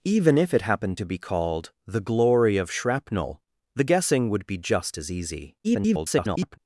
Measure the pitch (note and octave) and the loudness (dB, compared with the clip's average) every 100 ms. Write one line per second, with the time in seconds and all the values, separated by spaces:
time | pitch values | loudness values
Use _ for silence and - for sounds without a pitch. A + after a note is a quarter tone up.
0 | F#3 G#3+ D#3+ C#3+ F3 A#2+ G#2 G2+ G2+ F2+ | 2 4 6 4 4 0 0 -2 -2 -4
1 | F2+ F2+ - F2+ E2 D#2+ E2 _ - G#2+ | -6 -6 -4 -2 -2 -4 -8 _ -8 -6
2 | G2 A2+ A#2 B2 A2+ G2 F2+ - B2 C3 | -2 2 4 6 4 2 -2 -4 -4 -4
3 | - G2+ D2+ D#2+ _ _ _ - C3+ F3 | -4 -4 -4 -10 _ _ _ -4 2 2
4 | - C3+ A#2 G2+ - F#2+ - G2+ - - | 2 0 0 -2 -4 -8 -2 -2 -2 -10
5 | D#2 F2+ E2 D#2 D2 _ G#3+ A#3 G#3 G3 | -8 -6 -6 -10 -14 _ -2 0 2 0
6 | E2 - - E3 F#3 - | 0 0 0 -4 -6 -10